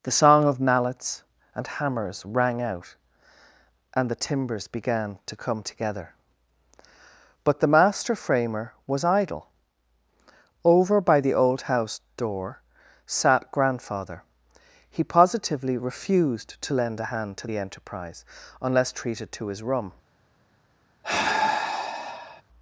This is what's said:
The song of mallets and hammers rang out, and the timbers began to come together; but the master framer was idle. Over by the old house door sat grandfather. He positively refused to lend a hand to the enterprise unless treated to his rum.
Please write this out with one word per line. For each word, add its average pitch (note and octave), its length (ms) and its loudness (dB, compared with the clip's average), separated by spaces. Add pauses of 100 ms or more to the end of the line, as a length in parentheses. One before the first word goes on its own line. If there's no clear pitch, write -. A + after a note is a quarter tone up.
The C3+ 220 0
song D3 220 8
of C3 120 0
mallets B2+ 600 -2 (320)
and A2 140 -8
hammers A#2 580 -6
rang A#2+ 340 0
out, G#2 360 -8 (960)
and B2+ 160 0
the A2+ 60 -2
timbers B2 500 -4
began A2 600 -4
to - 80 -12
come G#2+ 260 -6
together; G2+ 540 -8 (1300)
but D3 160 2
the D3+ 100 4
master F#3 460 4
framer A#2 580 -2 (140)
was C3+ 160 -2
idle. F3 460 0 (1120)
Over F#3 380 6
by D#3 200 4
the C3 140 0
old B2+ 340 2
house A#2 320 -2 (160)
door G2+ 460 -6 (420)
sat - 460 2
grandfather. B2 720 -2 (680)
He - 140 -4
positively D3+ 760 2
refused B2+ 840 -2
to - 100 -4
lend A#2 260 -2
a A2+ 140 -6
hand G#2+ 240 -6
to - 100 -12
the A2 140 -4
enterprise F#2 680 -10 (380)
unless B2+ 300 2
treated A2+ 400 -8
to G#2+ 160 -8
his G2+ 160 -8
rum. A2+ 280 -4 (2750)